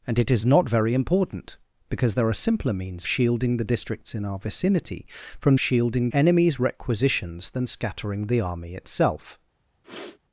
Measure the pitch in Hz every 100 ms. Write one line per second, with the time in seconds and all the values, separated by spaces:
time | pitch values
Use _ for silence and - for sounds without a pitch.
0 | - 117 117 120 113 147 143 113 110 127
1 | 131 185 190 98 - - _ _ _ -
2 | 120 104 113 110 - 226 131 95 92 87
3 | - - 120 120 123 120 110 120 - 110
4 | - 110 101 98 107 - 185 185 - -
5 | - - - - 143 135 - 123 120 123
6 | 120 143 160 175 175 127 123 - - 107
7 | 131 - 87 85 - 127 127 - 110 -
8 | 104 101 104 120 92 87 85 90 - -
9 | 143 78 - - _ _ _ _ - -
10 | - - _